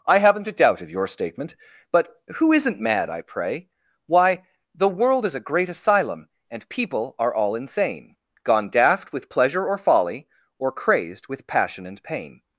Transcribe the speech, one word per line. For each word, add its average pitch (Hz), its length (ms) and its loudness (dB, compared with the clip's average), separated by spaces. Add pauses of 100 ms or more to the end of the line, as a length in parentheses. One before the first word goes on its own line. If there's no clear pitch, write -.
I 175 120 4
haven't 202 300 2
a 214 40 -8
doubt 131 300 2
of 85 80 -14
your 95 180 -4
statement, - 480 -8 (360)
But - 300 0 (140)
who 320 160 2
isn't 285 280 0
mad, 107 300 0
I 82 120 -8
pray? 101 480 -8 (380)
Why, 180 380 2 (280)
the 190 160 2
world 233 360 0
is 156 100 -4
a 117 120 -8
great 175 220 -2
asylum, 156 600 0 (200)
And 117 200 -12
people 131 500 -6
are 117 140 0
all 107 220 0
insane, 123 600 -6 (280)
Gone 107 260 0
daft 135 440 2
with - 180 -8
pleasure 147 360 0
or 196 120 -2
folly, 117 500 2 (300)
Or 131 140 -2
crazed 101 560 -2
with - 200 -12
passion 95 380 -2
and 95 160 -14
pain. 85 400 -12 (160)